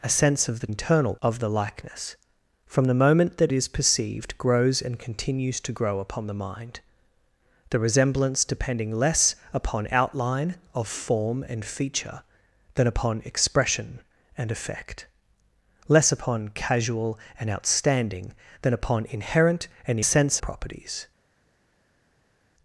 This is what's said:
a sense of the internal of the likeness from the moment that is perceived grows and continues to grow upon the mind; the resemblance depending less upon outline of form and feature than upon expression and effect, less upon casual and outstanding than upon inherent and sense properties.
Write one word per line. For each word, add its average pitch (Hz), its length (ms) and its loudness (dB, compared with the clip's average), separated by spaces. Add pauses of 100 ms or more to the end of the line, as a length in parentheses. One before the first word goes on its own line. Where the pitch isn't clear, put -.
a 120 60 -6
sense 143 400 2
of 117 120 -6
the - 80 -6
internal 120 560 2
of 117 180 0
the 113 100 -2
likeness - 640 -4 (520)
from 131 180 2
the 127 80 4
moment 151 440 6
that 160 140 4
is 131 160 0
perceived 110 680 -2
grows 127 460 2
and 123 160 -6
continues 131 640 -4
to - 120 -8
grow 101 280 -2
upon 107 260 -6
the 104 80 -6
mind; 101 460 -8 (920)
the 127 80 0
resemblance 131 680 2
depending 117 460 -4
less 127 460 0 (180)
upon 110 380 -2
outline 127 640 0 (180)
of 113 140 -2
form 117 560 -2
and 113 200 -8
feature - 600 -6 (500)
than 123 140 4
upon 113 360 0
expression 123 760 0 (360)
and 113 140 -6
effect, - 560 -8 (800)
less 147 240 6
upon 110 380 -2
casual 113 680 -2 (220)
and 113 100 -4
outstanding 104 840 -2 (300)
than 123 120 2
upon 110 320 0
inherent 165 640 2 (180)
and 117 160 0
sense 143 400 4
properties. - 680 -8 (1600)